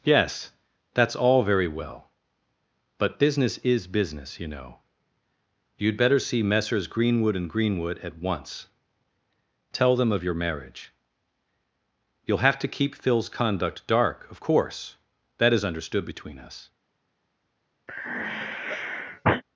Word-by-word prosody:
"Yes, - - +3 0.4
that's 120 -1 +3
all 125 +1 +5
very 95 -3 +3
well; 80 0 -10 0.9
but - - -1
business 140 -7 +2
is 125 -6 +1
business, 90 -7 -4
you 85 - -7
know. 65 -5 -13 1.0
You'd 105 0 0
better 125 +4 +5
see 120 -4 -1
Messrs 105 -1 +1
Greenwood 115 -2 +2
and 90 -2 -4
Greenwood 95 -5 -1
at 80 - -10
once. 80 -4 -6 1.0
Tell 125 0 +4
them 125 -2 +2
of 100 -4 -1
your 90 -1 -1
marriage. 80 -5 -6 1.3
You'll - - +4
have - - -1
to - - -2
keep 140 0 -2
Phil's 120 -4 +1
conduct 110 -6 -2
dark, - - +1
of - - -19
course; - - 0 0.4
that 120 0 +5
is 105 -3 +2
understood 80 -3 -3
between 70 -3 -12
us. 65 - -16
105 Hz, 120 wpm, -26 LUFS, 85-120 Hz, 1.3 s, all